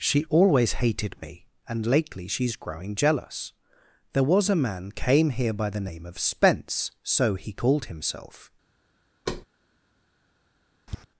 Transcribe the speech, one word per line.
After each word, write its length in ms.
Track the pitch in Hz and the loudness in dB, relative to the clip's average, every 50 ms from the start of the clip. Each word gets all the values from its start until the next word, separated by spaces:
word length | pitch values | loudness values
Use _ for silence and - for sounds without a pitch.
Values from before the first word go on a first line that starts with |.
| - | -2
She 220 | - - 143 156 - | 2 2 0 2 4
always 500 | 151 165 185 196 156 127 120 107 - - | 4 4 6 6 6 4 4 2 2 2
hated 400 | 123 117 107 - - 98 - - | 2 2 2 0 -4 -6 -6 -10
me. 260 | - 78 78 - - _ _ _ _ | -14 -14 -14 -18 -20 _ _ _ _
And 180 | - 117 117 107 | -8 -6 -2 0
lately 400 | 113 127 160 160 - - 98 90 | 2 2 2 0 -2 -10 -10 -8
she's 300 | 90 - - 127 120 110 | -8 -4 -2 -2 -4 -4
growing 400 | - - - 78 80 90 101 104 | -6 -10 -10 -10 -8 -8 -6 -2
jealous. 560 | - 143 147 160 117 - - - - - - _ _ _ _ _ _ _ _ _ _ _ _ - | 0 2 2 2 0 -4 -10 -12 -12 -12 -12 _ _ _ _ _ _ _ _ _ _ _ _ 0
There 100 | 139 131 | 0 2
was' 240 | 139 175 202 190 | 4 4 4 4
a 80 | 202 196 | 2 2
man 360 | 175 135 113 95 90 92 98 | 2 2 0 -2 -6 -8 -10
came 380 | - - - 127 135 156 160 151 | -4 -2 2 4 4 4 4 2
here 240 | 117 117 123 113 107 | 2 0 0 0 0
by 160 | 101 107 104 | 0 -2 -2
the 160 | 98 107 98 | -2 -2 -4
name 220 | 92 82 82 82 | -4 -6 -8 -12
of 140 | 85 87 - | -12 -8 -6
Spence 720 | - - - _ - 190 131 73 - - - - - - _ _ | -6 -6 0 _ 4 4 4 2 -4 -8 -8 -6 -6 -8 _ _
so 320 | _ - - - 131 110 98 | _ -4 0 2 2 2 0
he 180 | - - 110 | -2 -6 -10
called 340 | 98 - - 123 143 147 - | -8 0 2 2 2 2 -2
himself. 680 | - 85 78 76 - - - - - - - - - _ _ _ _ _ _ _ _ _ _ _ _ _ _ _ - - - - _ _ _ _ _ _ _ _ _ _ _ _ _ _ _ _ _ _ _ _ _ _ _ _ _ _ _ _ - - - - _ _ | -6 -10 -8 -6 -8 -8 -8 -14 -16 -20 -20 -20 -20 _ _ _ _ _ _ _ _ _ _ _ _ _ _ _ -8 -8 -8 -12 _ _ _ _ _ _ _ _ _ _ _ _ _ _ _ _ _ _ _ _ _ _ _ _ _ _ _ _ -12 -12 -12 -12 _ _